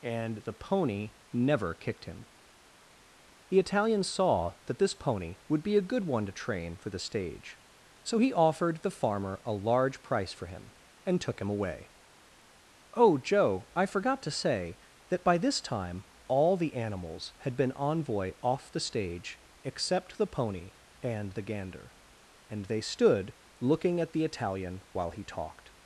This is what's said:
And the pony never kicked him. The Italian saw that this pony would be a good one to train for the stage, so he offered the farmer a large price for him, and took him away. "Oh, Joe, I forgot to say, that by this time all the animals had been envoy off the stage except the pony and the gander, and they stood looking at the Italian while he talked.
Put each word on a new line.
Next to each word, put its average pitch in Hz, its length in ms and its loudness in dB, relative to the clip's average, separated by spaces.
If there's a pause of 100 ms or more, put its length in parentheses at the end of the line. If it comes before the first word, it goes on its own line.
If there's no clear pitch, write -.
And 113 360 -2
the 107 160 -8
pony 110 580 -2 (200)
never 120 420 2
kicked - 320 -8
him. 87 220 -14 (1200)
The 185 100 6
Italian 202 440 2
saw 107 520 2 (100)
that - 140 -4
this 196 140 2
pony 95 440 -2 (100)
would 151 140 2
be 208 160 2
a 190 140 2
good 247 140 0
one 120 200 0
to 98 60 -6
train 85 460 -6
for - 120 -10
the 95 100 -6
stage, - 600 -6 (420)
so - 160 -2
he 247 160 4
offered 165 440 4
the 190 140 -2
farmer 98 540 -2
a 117 80 -2
large 123 480 2
price 104 320 -2
for - 140 -10
him, - 260 -14 (320)
and 180 160 2
took - 180 -4
him 98 100 -2
away. 101 420 -2 (1000)
"Oh, 208 260 8
Joe, 123 560 2
I 185 100 2
forgot 190 380 -2
to 151 80 -4
say, 98 480 -2 (300)
that - 160 -2
by 175 120 6
this 254 240 0
time 92 440 -4 (220)
all 156 300 4
the 170 160 0
animals 92 680 -6
had 127 180 -4
been 131 160 2
envoy 139 680 -2
off 127 300 -2
the 165 80 -4
stage 90 600 -4 (240)
except - 540 -4
the 208 100 0
pony 98 460 -4 (300)
and 107 300 -4
the 107 100 -6
gander, 98 500 -8 (560)
and 107 160 -6
they 107 160 -2
stood 123 540 2 (240)
looking 165 420 2
at 160 120 -2
the 160 100 2
Italian 95 580 -4 (120)
while 87 180 -2
he 104 120 -10
talked. - 500 -10 (120)